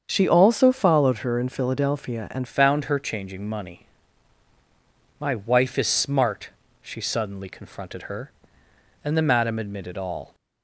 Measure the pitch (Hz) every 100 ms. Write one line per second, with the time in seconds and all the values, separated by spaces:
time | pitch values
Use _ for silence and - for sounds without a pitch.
0 | - - 190 175 202 226 254 254 185 156
1 | 135 123 131 120 123 - 127 131 139 143
2 | - 117 107 131 127 - 139 147 143 143
3 | - 107 95 95 104 107 92 - _ _
4 | _ _ _ _ _ _ _ _ _ _
5 | _ _ 147 117 101 123 131 - 127 -
6 | - 143 120 98 - _ _ _ - 117
7 | - 120 104 98 95 - - - 92 92
8 | - 101 139 _ _ _ _ _ _ _
9 | 151 160 156 120 117 110 104 101 92 92
10 | 92 80 - _ _ _